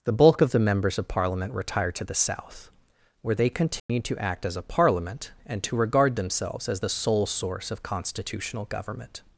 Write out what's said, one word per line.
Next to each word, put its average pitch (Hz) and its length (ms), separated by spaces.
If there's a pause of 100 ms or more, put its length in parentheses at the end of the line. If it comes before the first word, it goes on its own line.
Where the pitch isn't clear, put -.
The 110 140
bulk 156 240
of 147 100
the 131 60
Members 101 400
of 104 100
Parliament 92 460
retired 95 420
to - 80
the 95 120
South, - 560 (500)
where 110 140
they 120 160
continued 123 540
to - 120
act 95 300
as 87 100
a 90 60
Parliament 104 680 (140)
and 107 160
to - 140
regard 120 400
themselves 95 520
as 104 120
the 98 120
sole 107 380
source 95 460
of - 100
constitutional 101 840
government. 107 580 (140)